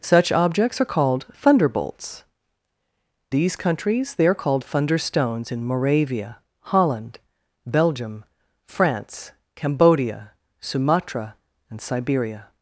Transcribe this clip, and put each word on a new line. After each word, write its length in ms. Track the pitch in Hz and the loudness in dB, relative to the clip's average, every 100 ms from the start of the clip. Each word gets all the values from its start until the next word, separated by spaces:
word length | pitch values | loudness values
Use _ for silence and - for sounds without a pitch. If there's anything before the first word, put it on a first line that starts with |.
Such 300 | - 175 175 | 6 4 4
objects 500 | 175 175 165 240 - | 0 2 0 -2 -2
are 40 | |
called 420 | 262 170 135 131 - | -2 0 0 0 -6
"thunderbolts" 880 | - 285 285 147 107 71 _ - - _ _ _ _ _ _ _ _ _ _ _ | 0 4 6 4 0 -6 _ -18 -18 _ _ _ _ _ _ _ _ _ _ _
these 260 | 135 175 - | 0 0 -2
countries. 580 | 180 160 208 233 262 | -2 -2 -2 -2 -4
They 120 | - 165 | 2 2
are 80 | |
called 300 | 202 151 135 | 2 0 -2
"thunderstones" 840 | - 147 147 160 - 165 123 117 117 | 0 -2 0 0 0 -2 0 -2 -6
in 140 | 120 | -6
Moravia, 760 | 120 127 135 151 139 120 104 117 _ _ | -4 -2 2 2 0 -4 -8 -16 _ _
Holland, 580 | - 190 170 117 113 - _ _ _ _ 123 | 0 2 2 -2 -8 -18 _ _ _ _ -2
Belgium, 580 | 147 165 127 113 107 - _ _ _ | 2 2 0 -10 -12 -18 _ _ _
France, 680 | _ - 180 110 104 - - _ _ | _ 0 2 2 -8 -18 -20 _ _
Cambodia, 760 | - 147 135 170 160 120 107 107 _ _ _ | -6 -4 4 4 6 0 -6 -16 _ _ _
Sumatra, 760 | - 135 135 170 - 123 110 - _ _ _ | -6 -2 2 0 0 -8 -8 -14 _ _ _
and 120 | 110 | -14
Siberia. 680 | - 123 123 135 113 107 104 _ | -6 -6 -2 -2 -2 -8 -18 _